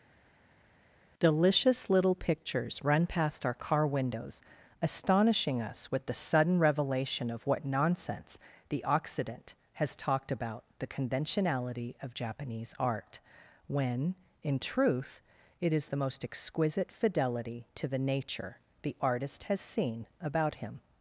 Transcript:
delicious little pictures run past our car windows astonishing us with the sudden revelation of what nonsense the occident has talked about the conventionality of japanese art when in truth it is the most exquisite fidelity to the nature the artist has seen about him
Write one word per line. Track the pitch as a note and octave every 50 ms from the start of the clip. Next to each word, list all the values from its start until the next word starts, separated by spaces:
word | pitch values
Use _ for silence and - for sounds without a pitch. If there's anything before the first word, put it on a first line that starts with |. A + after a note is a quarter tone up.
| _ _ _ _ _ _ _ _ _ _ _ _ _ _ _ _ _ _ _ _ _ _ _ _
delicious | - D#3+ D3+ D#3 E3+ F#3 G3 - - B3+ B3 - - -
little | G3 F#3 F3+ F#3 F#3
pictures | - - - D#3 - _ - - B2+ A#2+ A2+ - -
run | - C#3+ D3 D#3 F3
past | - - F3 D#3+ D3+ - - -
our | C3 A#2+
car | - - - D#3+ D3 D#3
windows | D3 C#3 C#3 C3 B2+ A#2+ A2+ C3 C#3 - - - - - - - - - _
astonishing | - D#3+ - - - - F#3+ G3 G#3+ A3+ G#3+ - - D#3+ C3 A#2+
us | A2+ G#2 - - - -
with | - C3 -
the | -
sudden | B2 - - - - D#3 D#3 E3+ F3+ F3
revelation | E3 D3+ C#3+ D3+ C#3+ C3+ C3+ C3 C3+ - - - C3 A#2
of | A2+ - -
what | C#3 C3+ - -
nonsense | C#3 C3+ C3+ D3 E3+ F3 - - - G#2+ - - - - - - - - - _ _
the | D3+ B2+ -
occident | C3 C#3+ D3+ - - - - B2 B2 A#2 - _ - - _ _ _ _
has | - D#3 C#3+ -
talked | - - - C3+ C3 - -
about | C3+ A2+ A#2+ A2+ A2 A#2+ _ _ _
the | _ C3
conventionality | - - - C3+ A#2+ C3 C3+ D3+ - - - F#3+ F3 C3 B2+ B2 B2 A#2 A#2+ A#2+ A#2+ - _
of | - B2+
japanese | - - B2 A2 A2 - C#3+ C3 A2+ A2+ A2+ - - -
art | C3 B2+ A2+ G#2 - _ - - _ - - - - - - _ _
when | - C#3 C#3+ C3+ B2 A#2+ B2 C#3+ F3 F#3 _ _ _ _ _
in | - D3+ C#3 C3
truth | - - - B3 C#4 B3+ C3+ B2 C3+ - - - _ _ _ _ _ _ _ _
it | F3+ E3+
is | D#3 D#3 C#3+
the | - -
most | C#3+ C#3 C3+ - -
exquisite | - - - - - - - - D#3+ D#3 - G3 F3+ -
fidelity | - - - G#3+ F3 D#3 C3+ B2+ A#2+ A#2 A#2 A#2 A#2 A#2+ A#2 _ _
to | - -
the | C3+ C3+ C3
nature | C3+ C3+ C3+ C3+ C3+ - - - - F#2 - - _ _ _ _
the | - D3 - _
artist | - C3+ B2 A#2+ C3+ C#3 - - -
has | - G3+ F#3+
seen | - - - A#3 F3+ B2 A2+ A#2 A2 _ _ _
about | F3+ D3+ C#3+ D#3+ D#3 D3+ -
him | - B2+ G#2 A#2+ - _ _ _ _